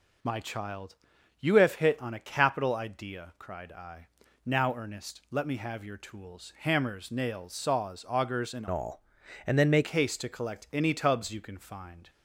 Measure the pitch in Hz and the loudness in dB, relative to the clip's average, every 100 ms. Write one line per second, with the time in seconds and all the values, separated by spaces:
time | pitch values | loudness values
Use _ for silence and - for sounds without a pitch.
0 | _ _ 120 113 - 117 101 98 95 - | _ _ -4 -4 -6 -6 -6 -8 -12 -18
1 | _ _ _ _ 143 214 180 - 156 - | _ _ _ _ 6 8 8 6 4 4
2 | 120 110 - - 139 143 135 113 113 95 | -4 -8 -4 4 4 4 0 0 -4 -8
3 | 101 95 85 _ - 90 90 90 87 82 | -10 -10 -12 _ -12 -12 -12 -14 -14 -16
4 | 82 _ _ _ 123 131 127 120 110 101 | -20 _ _ _ 0 2 2 0 -8 -10
5 | - - _ 135 147 127 117 113 104 101 | -12 -16 _ -4 -2 -4 -6 -8 -10 -14
6 | - 104 92 90 - - 156 160 127 98 | -14 -16 -16 -16 -18 -6 2 2 2 -4
7 | - 120 127 104 90 - 151 131 101 92 | -6 -2 -2 -4 -10 -4 0 0 0 -8
8 | - 123 123 123 120 123 104 87 60 - | -2 0 0 -2 -2 -6 -2 -2 -4 -10
9 | _ _ - - - 135 147 151 147 165 | _ _ -20 -10 2 6 8 6 4 2
10 | 135 - 123 - 117 104 - 143 160 151 | 0 0 -8 -6 -6 -6 -6 0 0 4
11 | 147 127 104 107 - 98 - 98 90 85 | 4 2 -2 -10 -10 -14 -12 -14 -14 -16
12 | 87 _ | -20 _